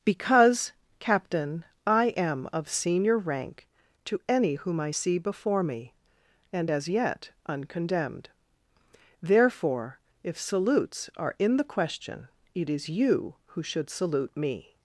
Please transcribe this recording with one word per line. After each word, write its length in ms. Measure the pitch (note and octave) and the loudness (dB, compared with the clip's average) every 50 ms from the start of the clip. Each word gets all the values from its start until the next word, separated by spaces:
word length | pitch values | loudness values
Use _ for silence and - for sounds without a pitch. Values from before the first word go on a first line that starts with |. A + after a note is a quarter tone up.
| _ | _
"Because, 680 | A3 F#3+ _ - - C4 B3 A#3 A#3+ B3 A#3+ - - - _ _ _ _ | 0 0 _ 2 6 8 10 10 8 8 2 -4 -8 -10 _ _ _ _
Captain, 640 | _ - - G#3+ F#3 - _ F3+ E3 D3 C#3+ D#3 E3 E3 _ _ _ _ | _ 0 0 0 0 0 _ -4 -2 -2 -4 -6 -8 -10 _ _ _ _
I 220 | G#3 G#3+ A3 A#3+ A#3+ - | 0 2 2 2 0 0
am 320 | - F3+ E3 D3 C3 C3 - | -2 -2 -2 -2 -4 -6 -4
of 180 | - D#3+ D3+ - | -6 -6 -6 -4
senior 500 | - - - E3+ F3 F3+ G3 A3 A#3 A3+ | -6 -2 0 0 0 2 2 2 2 0
rank 480 | F#3 E3 C#3+ C3+ B2+ - - - _ _ _ _ _ _ _ _ _ | 0 -2 -4 -4 -6 -8 -12 -18 _ _ _ _ _ _ _ _ _
to 140 | - A3 - _ | -8 -8 -6 _
any 280 | - A#3+ B3+ A#3+ E3 C#3 | 0 2 2 2 2 0
whom 240 | C#3+ - F#3 E3+ D#3+ | -2 -4 -4 -2 -2
I 120 | D3+ D3+ | -2 -4
see 300 | D3 - - F3+ F3 F3 | -6 -4 -2 0 0 0
before 440 | E3+ G3+ G3 - - G#3+ G3+ G3 | -2 -4 -6 -4 -2 0 0 2
me, 300 | F3+ D3+ B2 A#2 B2 B2 _ _ _ _ _ _ _ _ _ _ _ _ | 0 -2 -4 -6 -10 -14 _ _ _ _ _ _ _ _ _ _ _ _
and 180 | - F3+ E3+ E3 | -4 -4 0 0
as 180 | D3+ C#3+ C#3+ | 0 -2 0
yet 440 | E3 F#3 A3+ B3 D3 - - - - _ _ _ | 0 0 0 0 0 -4 -6 -12 -20 _ _ _
uncondemned. 800 | - D3+ C#3 - - - F3 E3+ E3+ F#3 F3 D3+ B2 A2+ - - - _ _ _ _ _ _ _ _ _ _ _ _ - _ - _ _ _ | -8 -6 -6 -8 -8 -6 -6 -2 -2 0 -2 -2 -4 -6 -12 -16 -20 _ _ _ _ _ _ _ _ _ _ _ _ -20 _ -20 _ _ _
Therefore, 760 | - E3 G3 A3 B3 B3+ - - - D3+ B2+ B2 A2+ B2+ C3 _ _ _ _ _ | 2 4 6 6 6 4 2 0 -2 0 0 -2 -4 -8 -12 _ _ _ _ _
if 160 | - - D#3+ - | -8 -8 -8 -6
salutes 680 | - - G3+ F#3+ F#3 A3+ C#4+ C4+ - - - - - - - | -6 -2 0 0 2 4 4 2 2 0 -8 -14 -14 -14 -10
are 180 | - E3 C#3+ - - | -6 -6 -6 -2 0
in 180 | G3 G#3+ B3+ | 0 2 2
the 80 | C4+ C#4+ | 2 0
question, 640 | - - G3+ E3+ D#3 - - - - - - B2 - _ _ _ _ _ | -2 -2 -2 -2 -2 -4 -10 -10 -12 -12 -14 -14 -20 _ _ _ _ _
it 140 | F3+ E3 C#3+ | -6 -4 -2
is 220 | D3+ C#3+ - - | -4 -4 -4 -6
you 460 | D#3 G3 C4+ C4 F3 - - - - _ _ | -2 0 2 2 2 2 0 -6 -14 _ _
who 160 | _ - F3 | _ -10 -8
should 260 | D#3 - - E3 D3+ - | -8 -4 -4 -4 -6 -6
salute 480 | - - F#3 F3 D3+ C3+ C3+ - _ | -4 -4 -2 0 0 -2 -2 -4 _
me." 380 | D3 D3 C#3+ B2 F2 - - _ _ | -4 -4 -4 -4 -6 -10 -18 _ _